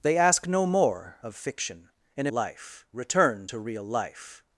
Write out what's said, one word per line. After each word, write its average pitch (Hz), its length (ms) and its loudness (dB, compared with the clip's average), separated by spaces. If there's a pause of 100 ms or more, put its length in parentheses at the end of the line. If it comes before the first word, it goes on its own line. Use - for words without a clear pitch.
They 156 140 2
ask 175 300 4
no 185 180 2
more 113 560 2
of 110 140 -12
fiction, - 540 -10 (280)
and 139 100 -2
life - 640 -4
return 120 560 2
to 110 140 -10
real 107 240 -6
life. 104 600 -6 (140)